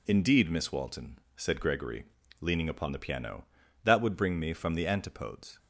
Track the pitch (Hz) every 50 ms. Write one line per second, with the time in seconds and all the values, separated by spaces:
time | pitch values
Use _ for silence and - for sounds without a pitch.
0 | _ - 101 101 87 107 143 131 101 80 82 82 - - - 69 65 60 - -
1 | 62 64 65 - _ _ _ - - - 80 - - 80 71 65 71 60 57 55
2 | - - _ _ _ _ - _ 92 87 85 82 80 80 - - 82 71 69 69
3 | - - 69 65 60 55 50 - - _ _ _ _ _ _ _ - 110 113 110
4 | 117 113 95 - 101 90 90 82 80 80 82 - - 85 82 85 85 82 101 98
5 | - - - - - 53 - - - - - - _